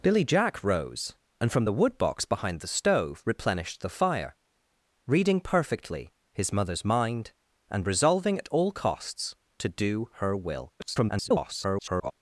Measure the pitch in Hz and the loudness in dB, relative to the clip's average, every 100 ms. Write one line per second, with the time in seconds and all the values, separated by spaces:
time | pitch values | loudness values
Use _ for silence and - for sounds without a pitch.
0 | 185 214 143 175 226 - 98 87 65 60 | 4 4 4 2 2 0 0 0 -2 -8
1 | - - _ _ 117 127 110 104 254 - | -10 -12 _ _ 0 2 2 2 0 2
2 | 85 - - - - 85 - - 202 175 | 0 0 -4 -2 -2 -6 -6 -2 2 2
3 | 78 76 - 113 120 90 87 - 92 - | 0 -4 -4 -2 -2 -2 -4 -8 -10 0
4 | 185 135 73 _ _ _ _ _ _ _ | 0 0 -6 _ _ _ _ _ _ _
5 | - 156 196 190 - 185 156 - - 76 | 0 2 4 2 2 0 2 -6 -6 -10
6 | 58 _ _ - 98 101 92 85 101 120 | -10 _ _ -4 0 0 0 -2 0 2
7 | 113 117 110 _ _ _ _ 101 92 95 | 2 -4 -8 _ _ _ _ -2 0 2
8 | 147 185 196 196 - 160 185 - 107 76 | 4 4 0 -2 0 0 0 0 -2 -2
9 | - - - - _ _ 98 - 104 107 | -10 -10 -12 -12 _ _ -6 -2 -2 0
10 | 113 - 98 98 87 71 64 _ - - | -6 -4 -2 -2 -4 -6 -8 _ -6 0
11 | 110 101 - 240 - - 98 98 - 90 | 2 0 0 0 0 -6 -2 -2 -2 -4
12 | - _ | -4 _